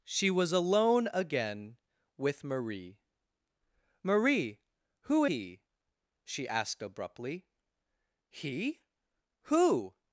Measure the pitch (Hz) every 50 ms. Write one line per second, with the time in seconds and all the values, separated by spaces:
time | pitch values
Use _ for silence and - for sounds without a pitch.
0 | _ - - - 196 190 185 180 180 160 175 185 175 180 196 208 220 233 240 240
1 | 233 220 - 185 190 151 147 127 113 107 104 104 104 107 120 _ _ _ _ _
2 | _ _ _ - 135 143 143 - - 143 135 131 120 113 104 95 90 90 101 _
3 | _ _ _ _ _ _ _ _ _ _ _ _ _ _ _ _ _ _ _ _
4 | - 185 202 208 220 269 294 226 135 110 104 _ _ _ _ _ _ _ _ _
5 | _ - 285 311 302 277 156 117 98 90 90 _ _ _ _ _ _ _ _ _
6 | _ _ _ _ _ - - - 135 - 110 113 110 - - _ 107 98 92 -
7 | 95 90 _ - 120 131 160 185 _ _ _ _ _ _ _ _ _ _ _ _
8 | _ _ _ _ _ _ _ - - 143 123 147 214 277 320 _ _ _ _ _
9 | _ _ _ _ _ _ _ _ _ - 294 330 359 349 208 123 101 92 _ _
10 | _ _